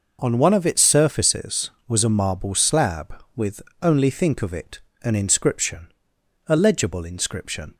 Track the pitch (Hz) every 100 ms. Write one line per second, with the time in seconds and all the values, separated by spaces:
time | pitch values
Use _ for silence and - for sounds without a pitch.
0 | _ - 127 120 156 208 165 - - 147
1 | 151 - - - - - - _ - 113
2 | 117 107 98 92 101 98 - 151 123 80
3 | 71 - - - 104 - - _ 170 147
4 | 135 - 175 123 95 82 - - _ _
5 | 123 104 98 - 151 - - 80 82 _
6 | _ _ _ _ - 156 214 175 98 90
7 | 85 90 - 95 - - 78